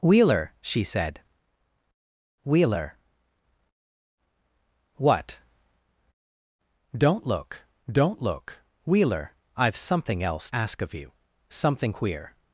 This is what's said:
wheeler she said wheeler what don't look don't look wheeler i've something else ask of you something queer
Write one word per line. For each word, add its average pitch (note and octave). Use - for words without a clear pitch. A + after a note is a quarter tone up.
wheeler E3
she -
said E2
wheeler A#2+
what C3
don't D#3
look F2+
don't C#3
look -
wheeler D3
i've A#2+
something G#2+
else D#2+
ask A2+
of F#2
you C#2+
something C3+
queer E2